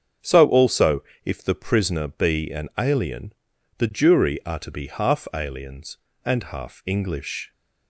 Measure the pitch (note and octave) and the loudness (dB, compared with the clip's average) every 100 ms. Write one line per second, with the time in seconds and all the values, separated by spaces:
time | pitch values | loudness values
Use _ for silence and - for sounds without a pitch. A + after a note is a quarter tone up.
0 | _ _ - F3 D3+ B2+ B2+ - F2 C#2+ | _ _ 4 6 8 6 4 4 2 2
1 | _ - - F#2+ - F2+ - A#2 F2+ E2 | _ -10 -6 -4 -4 -4 0 0 2 -2
2 | D2 - F2 D#2 D#2 D2+ D2+ - B2+ C#3 | -4 -2 0 0 -4 -8 -8 -4 -2 -2
3 | E2 A#1+ G#2 _ _ _ _ _ A#2 - | -2 -8 -12 _ _ _ _ _ -4 2
4 | D#3 E3 D#2+ D2 - D#2+ - C#2+ C2+ - | 4 6 4 -2 -6 -8 -8 -10 -10 -4
5 | G#2+ C#3+ - D#2 D2 C2+ C2+ C2+ - - | 0 0 -4 -6 -6 -8 -12 -14 -16 -20
6 | _ _ B2 B2+ - C#2 B1+ - - G2 | _ _ -4 -4 -4 -10 -10 -10 -4 -4
7 | F#2+ D2 - - - _ _ _ | -2 -6 -8 -12 -14 _ _ _